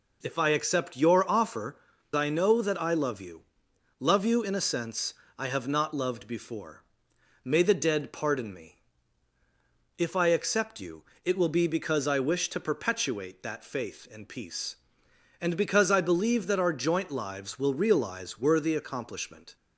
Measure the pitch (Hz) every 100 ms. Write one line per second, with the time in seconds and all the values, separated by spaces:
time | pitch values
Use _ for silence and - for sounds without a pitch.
0 | _ _ 147 - 156 151 - 180 - 127
1 | 156 180 185 214 220 113 113 - _ _
2 | _ 147 147 156 190 233 202 170 165 165
3 | 135 98 90 82 _ _ _ _ _ _
4 | 135 196 214 233 196 196 - 131 113 -
5 | - - _ - 131 135 123 147 156 147
6 | 131 117 110 117 - 110 85 73 _ _
7 | _ _ _ _ 127 156 180 175 156 151
8 | 135 - 151 139 113 90 80 _ _ _
9 | _ _ _ _ _ _ _ _ _ -
10 | 170 185 170 165 - 220 220 - 90 80
11 | _ _ 175 185 170 160 170 160 - 156
12 | 139 139 131 175 - 175 160 151 - 226
13 | - 104 92 - 113 110 - 143 110 -
14 | - 110 101 - 90 - - - _ _
15 | _ _ _ _ 170 165 175 196 185 196
16 | 170 175 220 240 180 196 180 143 131 175
17 | 196 135 101 98 98 - 139 135 220 175
18 | 104 92 92 - 135 160 151 156 - 131
19 | 110 95 - 80 82 - _